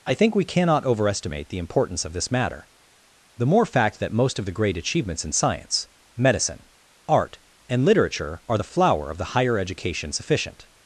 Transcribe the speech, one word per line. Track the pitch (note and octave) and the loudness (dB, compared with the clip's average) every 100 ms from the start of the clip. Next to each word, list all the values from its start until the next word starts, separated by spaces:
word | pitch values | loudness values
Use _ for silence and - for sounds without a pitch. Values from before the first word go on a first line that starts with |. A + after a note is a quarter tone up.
I | - | -2
think | C3 A3+ | 2 4
we | G#3 | 2
cannot | F3 F3 F3 D3 | 0 2 4 2
overestimate | C3 A2 G#2 G2 F2 D2 C#2+ | 2 2 2 0 -4 -6 -6
the | F#2 | -6
importance | E2+ C#3+ B2 F2 | -2 0 0 -4
of | D#2 | -6
this | F2 - | -6 -2
matter. | B2 G#2+ - - _ _ _ _ _ _ - | -2 -2 -6 -18 _ _ _ _ _ _ -2
The | A#2+ | 2
more | G#3 | 2
fact | G#3 C3+ G#2+ - | 4 2 2 0
that | F#2 | -2
most | A2 C3 - | 0 0 0
of | |
the | G2 | -6
great | F2+ G#2 E2+ | 0 0 0
achievements | - E3+ G#2+ D#2 | -2 -2 -2 -6
in | D#2 | -4
science, | - C#3 F#2 - - - _ _ | -2 -2 -4 -6 -6 -6 _ _
medicine, | - C3 F#2+ - D2 - _ _ _ - | 2 2 2 -2 -8 -18 _ _ _ 2
art, | C#3+ - - _ _ - | 2 2 -8 _ _ -4
and | B2 | 0
literature | D3 G#3 F#2 - D2+ D#2+ - | 4 4 2 -2 -8 -10 -2
are | A2 | -2
the | |
flower | F2 E3+ F3+ F2 C#2+ | -2 0 2 2 -2
of | E2 | -8
the | F2+ B2 | -2 0
higher | B2+ A2 | 2 0
education | F#2 F#2 F#2+ D#2+ D2+ | -2 -4 -6 -6 -8
sufficient. | - - D3+ - - - _ | -8 -2 -2 -2 -12 -20 _